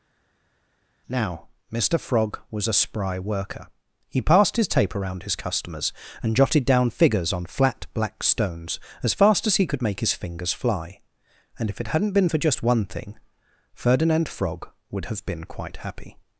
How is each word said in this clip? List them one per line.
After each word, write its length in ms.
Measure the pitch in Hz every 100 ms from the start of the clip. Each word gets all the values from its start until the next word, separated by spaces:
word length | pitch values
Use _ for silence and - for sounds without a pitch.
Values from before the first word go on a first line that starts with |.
| _ _ _ _ _ _ _ _ _ _ -
Now, 400 | 123 101 82 - _ _
Mister 260 | 113 - 127
Frog 420 | - 120 110 - -
was 180 | 104 101
a 60 |
spry 460 | 104 - 107 98 92
worker. 480 | 98 101 98 - 82 _ _ _ _
He 120 | 135
passed 360 | 113 180 208 -
his 100 | 214
tape 280 | 143 101
around 280 | 104 95 92
his 120 | 98
customers 580 | - 92 - - 78 - - - -
and 120 | 110
jotted 300 | 110 135 147
down 240 | 131 127 123
figures 440 | - 156 104 82
on 120 | 92
flat, 400 | 85 - 131 - -
black 300 | 113 110 _
stones 560 | - - 101 82 82 - - -
as 100 | 123
fast 320 | - 208 202
as 120 | 220 -
he 100 | 175
could 160 | 143
make 180 | 113 101
his 140 | 110
fingers 400 | - 87 85 87
fly. 480 | - 123 95 82 - _ _ _ _ _ -
And 120 | 110
if 100 | -
it 80 | -
hadn't 240 | 160 208
been 180 | 196 185
for 100 | 151
just 260 | 156 -
one 220 | 117 120
thing 320 | 98 - - - _ _ _ _ _
Ferdinand 540 | - 120 127 165 160 160
Frog 400 | - 90 82 - _ _
would 160 | 101 -
have 180 | 107
been 200 | - 82
quite 320 | 82 - 82 -
happy. 440 | 98 - - - _